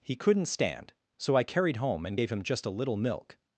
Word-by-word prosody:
"He 130 +2 -5
couldn't 200 +5 +4
stand, - - -2 0.2
so 140 - +1
I 125 - +6
carried 175 +3 +1
home 105 -12 -2
and 100 +3 -5
gave 115 +2 0
him 105 -4 -3
just 120 +3 -2
a - - -1
little 120 +3 -2
milk. 115 +2 -3
125 Hz, 235 wpm, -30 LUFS, 105-140 Hz, 0.2 s, I